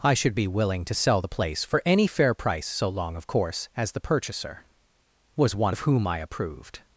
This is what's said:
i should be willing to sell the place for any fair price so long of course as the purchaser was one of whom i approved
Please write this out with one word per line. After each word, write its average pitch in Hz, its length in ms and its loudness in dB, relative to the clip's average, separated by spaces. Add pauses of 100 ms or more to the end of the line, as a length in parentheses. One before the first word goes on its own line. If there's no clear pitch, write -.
i 143 100 4
should 120 200 2
be 101 140 0
willing 95 380 0
to - 80 -6
sell 104 280 2
the 87 80 -2
place 82 380 -2
for - 200 0
any 196 220 4
fair 135 260 2
price 85 340 -2
so - 220 -2
long 87 280 -4
of 80 100 -12
course 90 480 -2
as 113 160 -2
the - 100 -8
purchaser - 640 -4 (720)
was 135 200 4
one 101 200 2
of - 100 -4
whom 127 260 4
i 85 120 -2
approved 78 640 -8 (160)